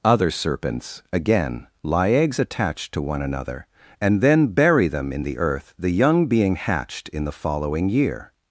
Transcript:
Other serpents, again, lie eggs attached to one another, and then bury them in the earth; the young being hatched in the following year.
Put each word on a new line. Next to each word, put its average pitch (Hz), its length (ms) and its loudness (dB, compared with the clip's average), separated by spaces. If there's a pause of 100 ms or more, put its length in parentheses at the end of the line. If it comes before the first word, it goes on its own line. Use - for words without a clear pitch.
Other 104 280 4
serpents, - 720 -6 (100)
again, 76 540 0 (160)
lie 87 260 0
eggs 143 300 2
attached 107 540 -4
to 80 80 -4
one 71 200 -4
another, 67 460 -6 (320)
and 104 200 2
then 147 280 6
bury 143 400 4
them 69 260 -4
in 71 80 -4
the 67 160 -6
earth; 69 400 -4
the 90 140 -2
young 147 340 2
being 107 300 2
hatched - 540 -6
in 76 160 -4
the 73 120 -6
following 76 500 -2
year. 98 440 -2 (180)